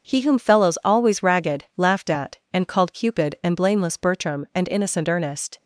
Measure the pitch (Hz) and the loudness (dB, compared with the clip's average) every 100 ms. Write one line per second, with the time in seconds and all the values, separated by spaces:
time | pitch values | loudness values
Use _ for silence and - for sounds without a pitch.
0 | - 262 269 262 - 214 185 165 196 220 | -2 0 2 0 4 4 4 2 2 2
1 | 233 202 185 180 165 143 - - 180 196 | 2 2 0 0 0 -6 -8 0 0 0
2 | - 151 139 - _ 185 185 - 180 - | -2 -4 -4 -14 _ -4 -2 0 -2 0
3 | 226 - 151 - 175 175 190 208 175 - | -2 0 -4 -2 -2 0 2 2 -2 -2
4 | 180 180 165 143 147 180 180 202 196 180 | -2 -2 -4 -6 -6 -4 -2 -2 -2 -2
5 | 160 175 151 143 - - | -2 -2 -4 -6 -10 -12